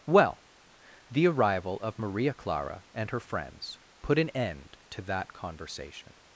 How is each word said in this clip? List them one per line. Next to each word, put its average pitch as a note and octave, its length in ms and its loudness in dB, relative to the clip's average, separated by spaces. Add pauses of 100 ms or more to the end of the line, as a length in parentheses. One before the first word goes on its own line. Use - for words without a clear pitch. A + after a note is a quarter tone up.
Well" D#3 360 6 (680)
The D3+ 160 4
arrival G2+ 540 4
of G#2+ 180 -6
Maria A2 340 -2
Clara E2 600 -4
and A2 180 -6
her B2 80 -4
friends - 580 -8 (240)
put D3 160 2
an D#3+ 140 2
end E2+ 460 -4 (140)
to - 120 -10
that F#2 300 -4
conversation. D#2 800 -12 (220)